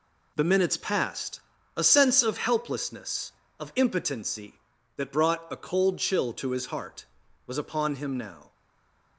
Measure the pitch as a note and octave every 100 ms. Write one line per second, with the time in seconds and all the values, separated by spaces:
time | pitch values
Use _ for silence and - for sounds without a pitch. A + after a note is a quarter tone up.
0 | _ _ _ - D#3+ F#3+ E3+ - - G3+
1 | A2 - - - _ _ _ - D#3+ C#4+
2 | C4+ - A#3 F#3 - A#3 A#3 B2 - G#2+
3 | - - - _ _ _ D3 - B3+ B3+
4 | - B2 G2+ - G#3 _ _ _ _ -
5 | C3+ D3+ D#3+ E3 - C3 - F#3 F#3+ D#3+
6 | - F#3 B2 - C3 B2+ B2 D3 F2+ -
7 | - _ _ - - C3 D3 D#3 D3+ C#3
8 | C#3+ C3 G#2+ D#2+ - _ _ _ _ _
9 | _